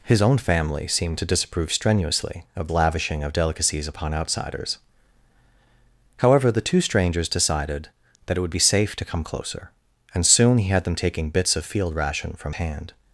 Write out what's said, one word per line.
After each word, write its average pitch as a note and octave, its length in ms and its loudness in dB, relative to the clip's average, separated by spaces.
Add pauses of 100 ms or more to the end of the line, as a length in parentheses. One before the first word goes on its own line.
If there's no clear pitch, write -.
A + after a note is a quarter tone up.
His A2+ 180 4
own A#2+ 160 4
family D#2+ 500 0
seemed E2+ 320 -2
to - 60 -4
disapprove E2+ 460 -2
strenuously F2 720 0 (120)
of D#2 140 -6
lavishing D#2+ 540 2
of D2 100 -4
delicacies D#2+ 540 -2
upon D#2 260 -6
outsiders. - 680 -6 (1400)
However, B2+ 340 6
the A2 120 0
two F3+ 180 2
strangers F2 480 2
decided D2 600 -2 (380)
that F2+ 100 0
it F2+ 40 0
would F2 100 -2
be F2+ 220 2
safe G2+ 240 2
to - 80 -6
come E2 200 -4
closer, - 500 -10 (420)
and F2+ 100 0
soon B2 340 6
he G2 100 2
had F#2+ 160 2
them F2 100 0
taking E2 360 -2
bits F#2 260 0
of D#2 80 -4
field F2 300 -4
ration D2+ 400 -4
from - 200 -8
hand. D#2+ 400 -6 (200)